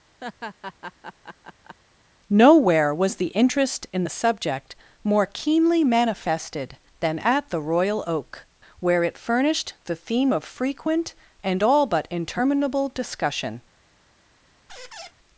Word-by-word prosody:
Nowhere 205 - +7
was 190 +4 -1
the 180 -1 -4
interest 255 +4 +1
in 185 -1 -2
the 170 -2 -2
subject 205 - -3 0.3
more 210 -2 +2
keenly 325 +8 +2
manifested 175 - -1 0.2
than 160 -1 -2
at 270 +6 0
the 170 - -4
Royal 175 +7 -1
Oak, 160 -5 -6 0.3
where 175 -1 +2
it 170 - -3
furnished 275 +7 -1
the 170 - -5
theme 240 +11 0
of - - -1
frequent 315 +5 -4 0.3
and 190 0 -1
all 280 +6 +5
but 165 - -2
interminable 275 - -1
discussion. 255 -1 -5
215 Hz, 105 wpm, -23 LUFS, 170-275 Hz, 0.3 s, Nowhere